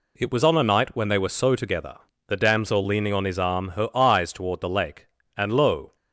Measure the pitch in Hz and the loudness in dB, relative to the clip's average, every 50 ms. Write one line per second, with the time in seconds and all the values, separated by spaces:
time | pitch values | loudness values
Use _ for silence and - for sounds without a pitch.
0 | _ _ _ _ 131 117 127 120 131 156 165 160 135 110 101 107 127 - - 117 | _ _ _ _ -4 -2 0 2 4 4 4 4 4 4 4 2 2 0 -4 -4
1 | 110 104 104 98 95 90 - - - 131 131 - 117 98 95 82 76 69 - - | -2 0 0 0 0 -2 -2 0 0 0 2 0 -2 -4 -4 -4 -4 -10 -18 -20
2 | _ _ _ _ _ _ 104 95 101 107 110 110 107 - 113 101 98 98 101 107 | _ _ _ _ _ _ -4 0 2 2 2 2 0 0 0 0 0 0 -2 -2
3 | 104 104 101 98 98 98 90 92 90 90 90 92 95 92 85 101 104 - - 127 | 0 -2 -2 -2 -2 -2 -2 -2 -2 0 0 -2 -4 -6 -4 -4 -6 -4 0 2
4 | 131 127 110 92 87 85 - - 92 90 90 - - 87 92 101 90 73 - - | 4 4 4 2 0 -2 -8 -8 -6 -6 -6 -4 -4 -4 -2 -2 -4 -4 -8 -20
5 | _ _ _ _ _ _ _ - 104 104 110 135 151 123 87 73 - - _ _ | _ _ _ _ _ _ _ -6 -4 -2 0 2 2 2 0 -2 -8 -18 _ _
6 | _ _ | _ _